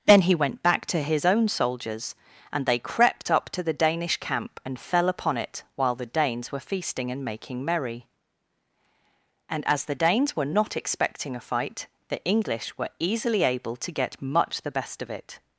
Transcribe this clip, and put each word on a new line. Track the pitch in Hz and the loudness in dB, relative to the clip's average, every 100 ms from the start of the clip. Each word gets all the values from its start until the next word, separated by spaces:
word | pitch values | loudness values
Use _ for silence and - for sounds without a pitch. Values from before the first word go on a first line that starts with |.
Then | - 202 | 10 8
he | 175 | 8
went | 165 143 - | 4 2 2
back | 175 170 - | 2 2 0
to | 170 | -2
his | 143 156 | 0 2
own | 170 220 220 | 4 4 2
soldiers, | - 123 123 117 110 - - _ - - | 2 0 0 -6 -6 -8 -14 _ -20 -6
and | 147 | -2
they | 127 123 | 2 0
crept | - - 240 - - | 0 4 4 4 0
up | 160 - | 0 0
to | - | -4
the | 165 | -2
Danish | 156 160 165 170 - | 2 2 2 -2 -4
camp | - 131 107 - | -2 -4 -4 -10
and | 135 131 | -8 -8
fell | - 175 180 | 0 2 2
upon | - 160 127 | 0 -2 -2
it | - - - | -4 -10 -16
while | - 131 | -2 0
the | 123 120 | 0 -2
Danes | 160 143 120 120 | 0 0 0 -6
were | 139 | -8
feasting | - 190 - - 123 | -4 -6 -4 -4 -4
and | 131 | -4
making | 131 110 - 127 | -6 -8 -8 -6
merry, | 143 170 127 120 - _ _ _ _ _ _ _ _ _ _ _ _ _ _ | -2 -2 -2 -8 -14 _ _ _ _ _ _ _ _ _ _ _ _ _ _
and | 160 - | -4 0
as | 147 | 0
the | - | 0
Danes | 139 165 214 285 - | 2 2 4 0 0
were | 139 | 0
not | 185 214 - | 0 0 -4
expecting | - - - - 147 123 | -6 -2 -4 -4 -8 -8
a | |
fight, | - 120 135 - - _ _ | -4 -4 -4 -10 -16 _ _
the | - | -6
English | 170 220 202 117 - - | 0 0 0 -4 -6 -8
were | 123 _ | -8 _
easily | 175 220 262 214 | -4 -2 0 2
able | 139 127 117 123 | 0 0 -6 -8
to | - | -6
get | 147 131 - | -4 -4 -4
much | 135 156 - - | -2 0 0 -4
the | 143 | -6
best | 135 - - | -6 -8 -12
of | 117 | -10
it. | 107 - - _ | -10 -12 -20 _